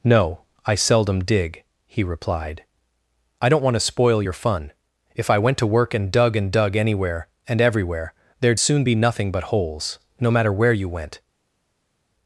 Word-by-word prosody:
"No 115 -8 +3 0.2
I 110 - +2
seldom 100 -2 +2
dig," 90 -5 -1 0.2
he 110 - -4
replied. 85 -3 -6 0.8
"I - - +3
don't 155 -1 +4
want 130 -3 +2
to 110 - +2
spoil 120 -4 +2
your 95 -2 -3
fun. 85 -4 -4 0.5
If - - -4
I 105 - +5
went 125 +5 +2
to 115 - +1
work 115 +3 +1
and 100 -5 -2
dug 120 +2 +3
and 100 -3 -2
dug 110 -2 +2
anywhere 95 -6 -1 0.2
and 120 -1 0
everywhere 90 -9 0 0.3
there'd 120 -4 +3
soon 145 +2 +3
be 125 -2 +2
nothing 110 -3 0
but 95 -3 -4
holes, 80 -9 -3 0.2
no 120 - +2
matter 115 -2 +2
where 115 +4 +3
you 95 -4 -4
went. 85 -3 -11
105 Hz, 175 wpm, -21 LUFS, 90-120 Hz, 0.8 s, I